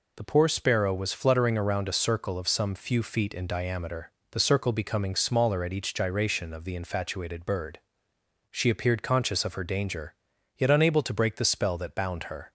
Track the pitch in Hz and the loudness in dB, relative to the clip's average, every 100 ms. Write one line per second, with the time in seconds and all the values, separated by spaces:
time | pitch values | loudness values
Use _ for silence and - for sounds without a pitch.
0 | _ - 110 147 160 - 135 113 98 95 | _ -14 2 4 4 2 4 4 2 0
1 | 95 - 135 127 120 110 101 101 95 - | -4 0 4 4 4 2 2 0 0 -2
2 | - 113 - 90 90 - 101 95 - 120 | 0 0 -2 -4 -2 0 0 -2 -2 -2
3 | 110 - 101 - 87 90 90 92 85 82 | 0 -2 -2 -2 -4 -2 -2 -4 -4 -8
4 | - _ _ 117 - 143 123 110 104 107 | -10 _ _ -4 2 2 2 -2 -2 -2
5 | 98 95 - 117 117 95 87 98 - - | 0 -2 0 2 2 2 -2 -4 -6 -4
6 | 95 98 107 - 82 80 87 90 85 98 | -2 0 0 -2 -6 -8 -6 -6 -4 -6
7 | 90 95 85 85 85 98 78 - _ _ | -4 -6 -6 -8 -2 -4 -4 -12 _ _
8 | _ _ _ _ _ - 123 107 123 117 | _ _ _ _ _ 0 0 2 2 0
9 | - 127 - 95 95 - 87 95 98 82 | 2 0 2 -2 -2 -6 -4 -2 -2 -4
10 | 76 _ _ _ _ _ 131 147 160 151 | -10 _ _ _ _ _ 4 6 6 2
11 | - 113 113 - 117 - 101 87 87 - | 0 0 0 0 -2 0 -2 -2 -6 -4
12 | 95 87 - 76 - | -4 -4 -8 -10 -10